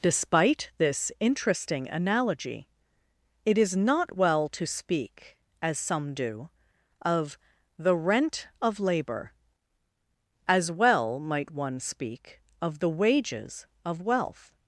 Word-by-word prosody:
Despite 180 Hz, -, +4 dB
this 150 Hz, -4 st, +2 dB
interesting 195 Hz, -, 0 dB
analogy, 195 Hz, -, -1 dB, 0.8 s
it 215 Hz, 0 st, +4 dB
is 210 Hz, -4 st, +4 dB
not 270 Hz, -, +2 dB
well 160 Hz, -5 st, +4 dB
to 170 Hz, -, -6 dB
speak, 155 Hz, -, -5 dB, 0.2 s
as 160 Hz, -2 st, -1 dB
some 145 Hz, -1 st, -2 dB
do, 120 Hz, +3 st, -6 dB, 0.5 s
of 165 Hz, -4 st, 0 dB, 0.4 s
"the 180 Hz, +2 st, +3 dB
rent 215 Hz, -, +1 dB
of 225 Hz, -4 st, 0 dB
labor" 180 Hz, -5 st, -2 dB, 1.1 s
as 185 Hz, -2 st, +4 dB
well 170 Hz, -, +4 dB
might 150 Hz, 0 st, -3 dB
one 140 Hz, -3 st, -5 dB
speak 125 Hz, -2 st, -8 dB, 0.2 s
of 165 Hz, -3 st, -4 dB
the 175 Hz, -, +1 dB
wages 250 Hz, -, 0 dB, 0.2 s
of 170 Hz, 0 st, -5 dB
wealth. 245 Hz, +6 st, -2 dB
170 Hz, 115 wpm, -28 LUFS, 150-215 Hz, 1.1 s, Despite